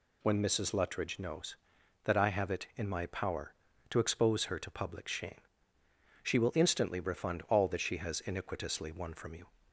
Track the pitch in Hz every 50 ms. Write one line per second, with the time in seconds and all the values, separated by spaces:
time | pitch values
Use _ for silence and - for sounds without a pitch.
0 | _ _ _ _ _ 110 104 104 104 98 - - 98 - - 98 90 - - -
1 | 85 87 - - 98 87 76 80 - - - _ _ _ _ _ _ _ _ _
2 | _ - 104 104 98 107 90 98 98 92 95 90 - - _ - 107 101 95 87
3 | 87 - - - 101 98 87 76 73 - _ _ _ _ _ _ _ - - 120
4 | 110 - - - 120 113 110 107 - - 92 80 - - _ - 98 87 85 -
5 | - - - - - 85 - - _ _ _ _ _ _ _ _ _ _ _ _
6 | _ _ _ _ _ - - 123 113 123 - 160 170 175 - - 98 92 87 90
7 | 87 92 87 - - 95 87 85 - - 113 104 98 87 90 82 - - 95 80
8 | 87 85 78 - - - 92 95 - - - - - 82 - - 80 80 80 87
9 | 87 82 78 - - 87 80 - - - _ _ _ _